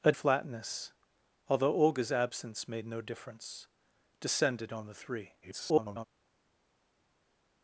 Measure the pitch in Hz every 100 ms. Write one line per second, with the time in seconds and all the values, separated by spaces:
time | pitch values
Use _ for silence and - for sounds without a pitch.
0 | 160 143 147 135 147 113 - - - _
1 | _ _ _ _ - 131 139 165 156 135
2 | 113 131 123 - 120 110 - 113 113 113
3 | 110 117 - 113 - - - _ _ _
4 | _ _ 143 - 143 120 113 110 104 104
5 | - 120 98 _ - - - 156 107 104
6 | 113 _ _ _ _ _ _ _ _ _
7 | _ _ _ _ _ _